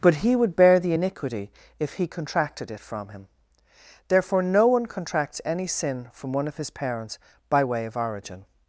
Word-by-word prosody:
But 175 -3 +7
he 230 +11 +2
would 235 -8 +2
bear 180 0 +9
the 180 -1 -1
iniquity 135 - -3 0.3
if 150 -2 -4
he 180 -3 -2
contracted 150 -6 -3
it 105 - -10
from 105 -2 -10
him. 100 -2 -17 0.8
Therefore 185 0 +3
no 195 +5 +5
one 245 -1 +4
contracts 170 -8 -4
any 180 +3 -3
sin 130 -7 -3
from 135 -2 -9
one 140 +2 -1
of 150 - -9
his 155 -3 -6
parents 115 -5 -6 0.3
by 140 -1 +5
way 120 -3 -3
of 110 +2 -9
origin. 100 -4 -6
150 Hz, 185 wpm, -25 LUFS, 120-185 Hz, 0.8 s, bear